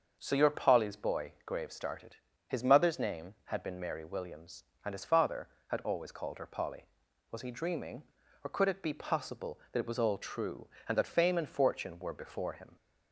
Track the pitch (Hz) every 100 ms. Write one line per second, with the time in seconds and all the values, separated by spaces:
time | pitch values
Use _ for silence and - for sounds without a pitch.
0 | _ _ - 139 147 147 - 123 107 98
1 | 107 82 76 - - 90 78 - 76 -
2 | - - _ _ _ 120 127 143 170 -
3 | 110 85 87 - - 101 95 90 87 80
4 | 80 95 90 78 85 - _ _ 104 98
5 | - 165 135 62 - _ _ 113 110 90
6 | 78 - 76 76 - - 80 69 - _
7 | _ _ _ 113 123 120 170 165 82 120
8 | - _ _ _ - - 196 190 160 143
9 | - 156 - 113 90 76 - 123 113 117
10 | 113 101 - - 104 73 - - - 107
11 | - - 175 175 156 - 131 - 90 85
12 | 87 80 80 - 90 78 - - _ _
13 | _